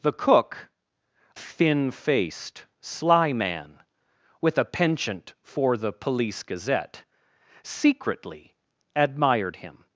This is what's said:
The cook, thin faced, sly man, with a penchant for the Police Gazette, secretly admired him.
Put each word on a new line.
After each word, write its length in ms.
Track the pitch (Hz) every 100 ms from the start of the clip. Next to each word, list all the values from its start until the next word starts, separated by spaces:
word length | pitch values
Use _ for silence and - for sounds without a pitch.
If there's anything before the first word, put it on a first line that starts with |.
The 80 | 151
cook, 580 | - - 175 - - - _ _ _ _ _ _
thin 560 | - - - 165 147 135
faced, 720 | - - 131 85 - - - - _
sly 500 | - - 165 170 160
man, 520 | 120 95 85 73 - _ _ _ _ _ _
with 160 | 160 151
a 80 |
penchant 720 | 117 - 170 160 - 92 - -
for 340 | _ - 131 120
the 160 | 107
Police 500 | 101 - 123 117 -
Gazette, 600 | - 90 104 123 - - _ _ _ _ _ -
secretly 920 | - - 294 277 - 95 101 78 - _ _ _ _
admired 600 | 147 147 139 143 120 95 -
him. 280 | 85 67 _